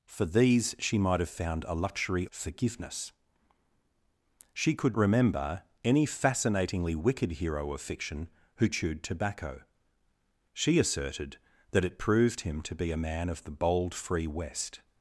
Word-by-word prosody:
For - - -2
these 120 +6 +5
she 115 - +1
might 95 -3 +3
have 90 -1 -1
found 85 -3 -4
a 85 - -5
luxury 90 +1 -1
forgiveness. 120 -1 -5 1.4
She 160 - +2
could 135 -4 0
remember 100 - +3 0.2
any 140 +6 +5
fascinatingly 95 - +1
wicked 85 0 0
hero 75 -3 -4
of 70 - -7
fiction 80 +3 -7 0.3
who - - +4
chewed 80 +1 -3
tobacco. 100 +5 -5 0.9
She - - +4
asserted 70 0 0 0.3
that 95 - +4
it 90 0 -4
proved 115 +3 +3
him 80 -4 -5
to - - -8
be 85 -2 -2
a 80 - -4
man 80 +2 -3
of 80 0 -8
the 75 - -11
bold 90 +4 +1
free 80 -3 -2
West. 80 +1 -6
90 Hz, 145 wpm, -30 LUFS, 80-105 Hz, 1.4 s, these